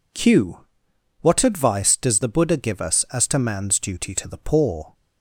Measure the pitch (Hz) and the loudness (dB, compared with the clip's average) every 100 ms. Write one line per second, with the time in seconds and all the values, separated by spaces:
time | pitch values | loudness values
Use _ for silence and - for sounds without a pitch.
0 | _ - 233 202 92 - _ _ _ _ | _ 0 4 4 2 -10 _ _ _ _
1 | _ _ 156 - 262 190 131 98 95 - | _ _ 0 2 0 2 0 0 0 0
2 | 127 110 123 156 170 160 113 95 82 - | 0 0 -2 -2 0 0 -4 -6 -2 -2
3 | - 127 - 143 117 101 98 - - 87 | -2 0 2 2 0 -4 -4 -4 -4 -8
4 | - 95 90 98 - 151 139 80 - _ | -8 -8 -10 -10 -2 0 0 -4 -12 _
5 | _ _ | _ _